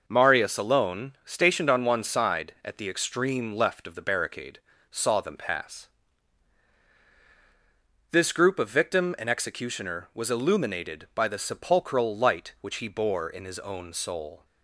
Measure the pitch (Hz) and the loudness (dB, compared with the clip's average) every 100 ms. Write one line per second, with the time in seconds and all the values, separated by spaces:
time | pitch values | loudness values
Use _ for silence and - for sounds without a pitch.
0 | _ 117 131 131 101 - 107 135 98 92 | _ 6 8 8 4 -2 2 2 2 -4
1 | 135 _ - - 175 175 151 123 120 117 | -10 _ -16 2 2 4 2 4 4 0
2 | 107 127 110 85 78 _ 98 - 101 - | 0 0 2 0 -4 _ -14 -8 -8 -6
3 | - 123 131 131 113 104 107 - 92 85 | -6 -2 -2 -2 -4 0 0 0 -16 -8
4 | 87 95 80 - 67 - _ _ _ - | -2 -2 -2 -6 -16 -18 _ _ _ -2
5 | 127 104 85 71 - 80 - - - _ | 0 0 -2 -10 -6 -6 -6 -18 -20 _
6 | _ _ _ _ _ _ _ _ _ _ | _ _ _ _ _ _ _ _ _ _
7 | _ _ _ _ _ _ _ _ _ _ | _ _ _ _ _ _ _ _ _ _
8 | _ 165 165 - 180 190 107 131 170 185 | _ 2 2 4 4 4 0 2 2 0
9 | 180 - 113 120 - - 120 - 95 85 | 0 -4 -2 -2 -4 -6 -8 -6 -6 -8
10 | 101 110 113 120 143 208 120 90 85 80 | -10 -8 -2 0 2 2 0 -4 -8 -12
11 | - - 110 101 - 107 - 180 - 135 | -10 -2 -2 -2 -6 -8 0 0 2 0
12 | 113 104 123 87 - _ - - 113 107 | 0 2 2 2 -8 _ -10 -8 -6 -2
13 | 110 92 82 92 95 90 98 92 87 85 | 0 0 -4 -8 -10 -10 -8 -10 -8 -8
14 | - 87 76 85 _ _ | -6 -6 -8 -14 _ _